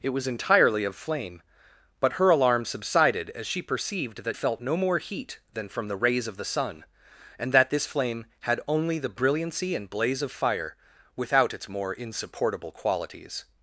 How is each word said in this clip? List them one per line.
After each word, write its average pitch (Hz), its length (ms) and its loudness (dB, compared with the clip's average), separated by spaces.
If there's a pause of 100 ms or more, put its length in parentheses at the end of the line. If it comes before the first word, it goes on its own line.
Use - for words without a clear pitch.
It 131 80 0
was 131 180 -2
entirely 123 560 0
of 98 120 -4
flame; 107 460 -8 (580)
but 131 140 2
her 190 160 4
alarm 123 360 6
subsided 110 680 2
as 113 140 -8
she - 160 -4
perceived 120 640 -4
that 113 140 -4
felt 117 300 -2
no 123 160 -2
more 185 240 2
heat - 400 -8 (140)
than 104 160 -6
from 110 180 -4
the 104 100 -2
rays 120 300 2
of 98 100 -8
the 101 80 -6
sun, 104 400 -4 (540)
and 127 140 -2
that 131 180 8
this 147 160 2
flame 120 380 -2 (160)
had 120 260 0
only 160 320 0
the 135 100 -2
brilliancy 160 680 0
and 104 140 -6
blaze 123 320 0
of 139 100 -4
fire, 95 440 -2 (400)
without 127 380 2
its - 160 -10
more 98 240 -4
insupportable 101 760 -4
qualities. - 760 -4 (180)